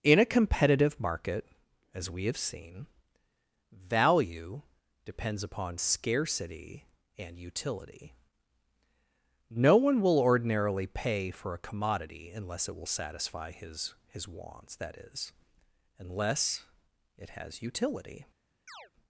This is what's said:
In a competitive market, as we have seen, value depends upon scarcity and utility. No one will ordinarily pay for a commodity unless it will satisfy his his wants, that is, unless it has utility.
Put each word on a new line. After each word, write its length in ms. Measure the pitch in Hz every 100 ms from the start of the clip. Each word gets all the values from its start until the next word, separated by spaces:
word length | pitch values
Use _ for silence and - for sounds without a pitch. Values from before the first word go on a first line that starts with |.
In 140 | 147 160
a 80 |
competitive 720 | 247 247 220 - 143 139 147 -
market, 460 | 98 82 - 90 _ _ _ _ _
as 160 | 98 87
we 160 | 87
have 120 | 101 -
seen, 500 | - 80 82 90 135 _ _ _ _ _ _ _ _
value 920 | 95 92 113 131 175 92 82 82 123 - _ _ _
depends 380 | - - 110 104
upon 340 | 101 - 90
scarcity 1080 | 87 - - 117 123 156 - 85 80 80 143 _ _ _ -
and 200 | 87 87
utility. 760 | 87 - 147 104 - - 160 - _ _ _ _ _ _ _ _ _ _ _ _ _
No 240 | 117 131
one 260 | 208 277 262
will 180 | 190 156
ordinarily 680 | 127 123 117 107 104 98 95
pay 440 | - 127 104 95
for 220 | - 98
a 60 | 87
commodity 720 | - 104 107 101 80 78 82
unless 360 | 107 90 87 -
it 80 | 87
will 100 | 80
satisfy 640 | - 78 80 - 85 80
his 440 | 80 82 80 - - _
his 220 | 107 95
wants, 480 | 87 82 - - -
that 200 | 80 -
is, 360 | - 127 - _ _ _ _ _ _ _
unless 640 | 90 92 104 147 - - - _ _ _ _ _
it 140 | 87
has 300 | - 80 -
utility. 640 | 113 - 233 127 - - - _ _ _ - 762 539 _